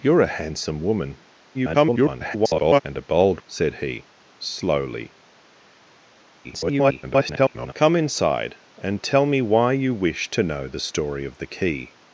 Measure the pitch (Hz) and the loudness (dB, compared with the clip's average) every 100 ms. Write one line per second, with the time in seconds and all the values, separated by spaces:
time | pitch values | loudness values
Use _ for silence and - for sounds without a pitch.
0 | 135 165 90 - 78 78 - 76 87 110 | 4 4 2 0 -6 -6 -6 -4 -2 -2
1 | 69 65 _ _ _ 131 127 143 156 120 | -4 -10 _ _ _ -6 0 2 4 4
2 | 143 131 - 107 107 - 78 143 71 67 | 2 0 -8 0 0 2 4 4 2 -10
3 | - 82 98 82 _ - 78 - 71 58 | 0 4 4 2 _ -2 -2 -2 -8 -8
4 | - _ _ _ - - 92 71 67 58 | -14 _ _ _ -12 -6 -2 0 -2 -8
5 | 58 _ _ _ _ _ _ _ _ _ | -14 _ _ _ _ _ _ _ _ _
6 | _ _ _ _ - - - 139 139 139 | _ _ _ _ -16 -6 -2 2 2 2
7 | - - - 143 135 - 62 - 156 170 | 0 0 0 0 0 0 -12 2 2 4
8 | 151 - 85 64 58 - _ - 92 101 | 0 0 0 0 -4 -12 _ -8 -6 -4
9 | - 139 143 139 117 110 120 135 131 117 | 2 2 4 0 4 4 4 2 0 0
10 | 90 73 - - 92 71 65 69 - - | 0 -2 -4 -2 0 -2 -6 -8 -6 -4
11 | 73 69 69 64 71 - 92 71 60 _ | -2 -4 -8 -10 -14 -2 -2 -2 -8 _
12 | _ | _